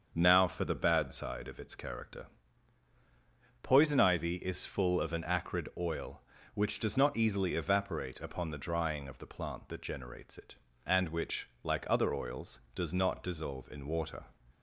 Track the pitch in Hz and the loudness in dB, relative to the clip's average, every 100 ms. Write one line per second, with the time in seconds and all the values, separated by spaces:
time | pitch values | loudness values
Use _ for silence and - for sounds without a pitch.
0 | _ 85 90 92 92 - 76 78 85 82 | _ 4 6 8 6 0 -2 2 4 4
1 | 71 - 65 62 62 65 65 - 69 60 | 0 -4 -6 -6 -8 -10 -8 -8 -6 -8
2 | - - - _ _ _ _ _ _ _ | -8 -12 -14 _ _ _ _ _ _ _
3 | _ _ _ _ _ _ - 131 151 143 | _ _ _ _ _ _ 4 6 6 6
4 | 98 87 82 90 92 90 - - 92 90 | 4 4 0 -2 -2 -2 -2 2 2 2
5 | 80 85 78 90 - 87 76 - 87 76 | 2 -2 0 -2 -2 -4 -4 -4 -2 -2
6 | 65 69 _ - - - 104 - 110 131 | -6 -12 _ -20 -10 -2 -2 0 0 4
7 | 139 - 110 101 92 80 80 101 - 80 | 2 4 2 2 0 0 2 0 2 -4
8 | 67 - 80 - 82 73 85 85 80 76 | -4 -8 -8 -4 -4 -4 -2 0 0 -2
9 | 69 65 76 - 78 60 - 82 - 73 | -8 -10 -14 -6 -6 -6 -8 -8 -6 -8
10 | 62 57 - - - - _ _ - 92 | -8 -12 -10 -12 -12 -20 _ _ 0 0
11 | 85 82 78 - - _ 80 78 - 117 | 2 0 -2 -4 -8 _ -2 -2 2 2
12 | 101 71 64 65 82 - - - 85 90 | 2 0 -2 -6 -8 -14 -10 -4 0 2
13 | 92 - 92 82 76 67 - 71 69 82 | 2 0 -6 -4 -4 -6 -8 -8 -2 -2
14 | 78 - - _ - _ | -2 -6 -14 _ -20 _